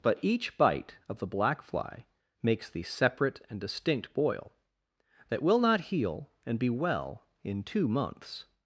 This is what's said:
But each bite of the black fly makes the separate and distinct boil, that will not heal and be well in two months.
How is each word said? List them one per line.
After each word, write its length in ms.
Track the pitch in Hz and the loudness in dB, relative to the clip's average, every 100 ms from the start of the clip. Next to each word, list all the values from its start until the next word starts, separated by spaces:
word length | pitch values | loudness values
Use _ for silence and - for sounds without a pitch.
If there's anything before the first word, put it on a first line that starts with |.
But 180 | - - | 2 2
each 360 | 190 233 - - | 2 2 -2 4
bite 400 | 135 71 - - - | 4 4 -6 -18 -12
of 120 | - | -6
the 80 | 95 | -4
black 340 | 98 110 151 | 0 0 0
fly 440 | - - - - - _ _ _ | -4 -6 -6 -10 -18 _ _ _
makes 280 | 117 113 - | 0 0 -2
the 140 | - | -10
separate 580 | 85 - 127 - 139 - - | -8 2 2 2 -2 -2 -12
and 120 | 107 | -8
distinct 520 | 98 - - 135 - | -8 -4 -2 -2 -2
boil, 380 | - 143 - - _ _ _ _ _ _ _ _ | 0 0 0 -8 _ _ _ _ _ _ _ _
that 140 | 113 | -2
will 160 | 156 240 | 2 4
not 220 | 233 214 | 4 2
heal 480 | - 175 101 76 147 _ | 0 0 0 -4 -10 _
and 120 | - 117 | -4 0
be 120 | 123 | 0
well 540 | 120 170 101 67 - _ _ | 0 0 -2 -4 -12 _ _
in 200 | - 101 | -6 -6
two 240 | 98 214 139 | -2 0 2
months. 580 | 123 104 - - - - _ | 2 -2 -6 -16 -16 -16 _